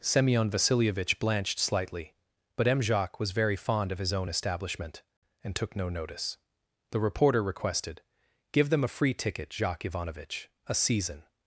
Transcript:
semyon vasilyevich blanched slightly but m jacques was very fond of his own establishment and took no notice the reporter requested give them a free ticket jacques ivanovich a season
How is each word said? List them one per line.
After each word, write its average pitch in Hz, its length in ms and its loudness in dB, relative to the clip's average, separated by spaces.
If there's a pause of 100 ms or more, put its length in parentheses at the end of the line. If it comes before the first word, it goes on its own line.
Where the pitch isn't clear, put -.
semyon 123 460 4
vasilyevich 101 680 2
blanched 110 400 0
slightly 90 560 -2 (400)
but 117 120 2
m 135 140 4
jacques 104 380 0
was 101 120 -2
very 107 240 2
fond 101 360 0
of 90 80 -4
his 92 120 -2
own 92 180 -2
establishment 87 720 -6 (420)
and 98 100 -6
took - 220 -4
no 92 140 -2
notice 85 480 -8 (540)
the 110 80 0
reporter 113 440 4
requested 92 580 -4 (500)
give 143 180 4
them 147 140 4
a 120 40 0
free 135 260 0
ticket - 380 -4
jacques 92 340 -2
ivanovich 85 640 -6 (180)
a 131 60 -2
season 85 500 0 (220)